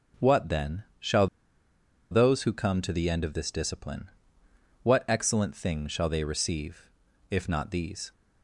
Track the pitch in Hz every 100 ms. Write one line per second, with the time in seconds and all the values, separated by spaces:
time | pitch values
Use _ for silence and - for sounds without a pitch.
0 | _ - 123 139 82 78 73 87 - _
1 | - 107 98 _ _ _ _ _ _ _
2 | _ 113 123 135 - 107 104 95 87 87
3 | 85 82 82 76 - 80 76 - - 71
4 | - _ _ _ _ _ _ _ 117 131
5 | - 113 - 110 101 - 98 78 76 -
6 | 82 78 76 76 - 80 78 - - _
7 | _ _ _ 95 - 78 71 90 80 -
8 | - _ _ _